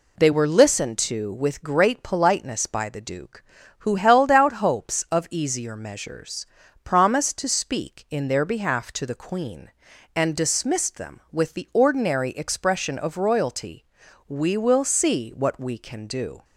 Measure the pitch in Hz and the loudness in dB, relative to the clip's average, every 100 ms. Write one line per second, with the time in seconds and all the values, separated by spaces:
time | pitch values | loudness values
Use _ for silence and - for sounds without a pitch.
0 | _ - 160 151 151 170 285 - 135 110 | _ 4 4 4 2 6 6 6 -4 -4
1 | - 113 104 104 143 143 151 143 202 240 | -4 -4 -6 -2 -4 -4 -2 2 2 2
2 | - 180 170 202 131 113 - 110 107 104 | -6 2 2 2 -4 -6 -6 -4 -6 -10
3 | 110 90 71 - _ - - _ 214 196 | -12 -14 -14 -20 _ -20 -20 _ -2 2
4 | 214 247 269 269 277 220 202 117 - - | 6 6 8 6 4 2 0 0 -4 -8
5 | - 165 170 170 143 127 117 110 107 101 | -2 -4 -4 -6 -4 -6 -8 -10 -10 -10
6 | - - - - - _ - _ - 180 | -12 -14 -12 -14 -14 _ -20 _ 2 4
7 | 190 254 285 - 262 - - 220 95 - | 4 2 -2 -4 -4 -4 -2 -6 -6 -14
8 | _ 147 139 135 160 226 190 127 - - | _ -6 0 0 0 -2 -2 -4 -4 -10
9 | 123 123 - 185 139 78 - _ _ - | -8 -8 -8 -8 -8 -12 -20 _ _ -20
10 | _ - 160 156 156 - 247 359 - - | _ -2 0 0 -2 0 0 -2 -2 -8
11 | 117 - _ 156 156 - - 220 269 269 | -14 -14 _ -2 -2 -4 -2 4 4 4
12 | 208 135 131 - - - 185 185 - 135 | 0 0 -2 -6 -8 -2 -2 -2 -4 -6
13 | 156 180 202 233 135 - 98 78 _ _ | -6 -2 0 0 -2 -6 -12 -16 _ _
14 | - _ _ 139 160 208 226 254 277 - | -20 _ _ -2 -2 0 2 2 2 0
15 | 330 175 113 - 135 - 127 117 - 113 | 0 0 -4 -2 -2 -2 -8 -8 -10 -14
16 | 107 131 95 65 _ | -8 -6 -8 -10 _